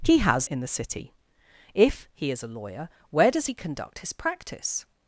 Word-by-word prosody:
"He 330 -1 +8
has 130 - +3
in 135 - -4
the 125 - -5
city. - - -5 0.6
If 220 +8 +5
he 145 -3 -3
is 120 -2 -6
a - - -8
lawyer, 115 - -10 0.2
where 195 - +7
does 310 -2 0
he 265 - -1
conduct 170 - -9
his - - -6
practice? 330 +3 -4
155 Hz, 190 wpm, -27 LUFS, -, 0.6 s, He